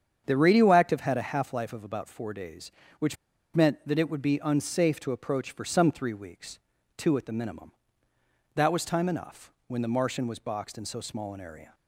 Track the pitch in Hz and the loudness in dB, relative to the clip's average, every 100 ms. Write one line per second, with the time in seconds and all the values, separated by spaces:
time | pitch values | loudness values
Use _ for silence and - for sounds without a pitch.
0 | _ _ - 135 165 220 220 175 170 156 | _ _ -2 4 6 8 8 8 6 0
1 | 147 127 107 143 131 123 113 117 101 107 | 0 -2 -2 -4 -4 -6 -8 -10 -8 -8
2 | - - 110 98 87 82 - _ - _ | -10 -10 -10 -8 -12 -14 -20 _ -20 _
3 | 151 - _ _ _ 165 156 - 143 151 | -4 -4 _ _ _ 4 4 2 -2 0
4 | 160 151 143 143 151 147 - - 170 143 | 0 -2 0 0 2 0 0 0 2 0
5 | - 123 - 135 - - 117 - 170 - | -6 -6 -4 -4 -4 -12 -2 4 4 2
6 | 127 104 98 87 - - _ _ _ - | -6 -6 -12 -16 -18 -20 _ _ _ -4
7 | 175 135 - 113 113 80 76 _ _ _ | 0 0 -2 -6 -6 -10 -18 _ _ _
8 | _ _ _ _ _ - 151 170 - 170 | _ _ _ _ _ 0 2 0 -2 0
9 | 180 151 - - - _ _ 123 117 123 | 0 -2 -8 -18 -20 _ _ -4 0 0
10 | 127 - 120 107 - 104 98 - 101 120 | 0 -2 -6 -6 -8 -8 -8 -12 -10 -10
11 | - 113 104 98 87 78 80 _ | -10 -10 -10 -10 -14 -16 -20 _